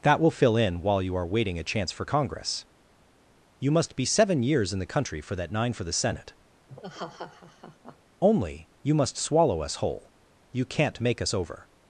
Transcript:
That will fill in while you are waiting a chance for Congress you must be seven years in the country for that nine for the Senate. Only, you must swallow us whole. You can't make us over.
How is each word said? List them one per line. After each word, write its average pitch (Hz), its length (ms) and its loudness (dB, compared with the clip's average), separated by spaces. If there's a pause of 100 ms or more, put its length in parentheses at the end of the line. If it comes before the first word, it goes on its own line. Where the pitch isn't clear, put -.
That 143 180 4
will 160 120 6
fill 117 260 4
in 90 240 2
while 98 200 2
you 92 140 -2
are 90 120 -2
waiting 98 320 0
a 80 40 -6
chance 95 280 -2
for - 140 -8
Congress - 640 -4 (960)
you 139 100 0
must 160 220 2
be 127 120 -2
seven 196 360 2
years 117 300 0
in 95 80 -4
the 90 60 -4
country 123 340 -4
for 95 160 -8
that 87 160 -6
nine 113 220 -2
for 101 100 -8
the 82 80 -6
Senate. - 420 -4 (1900)
Only, 101 460 2 (120)
you 143 140 2
must 143 240 0
swallow 147 420 4
us 69 140 -6
whole. - 400 -6 (360)
You 123 140 -2
can't - 340 -2
make 120 220 0
us 87 100 -2
over. - 380 -6 (200)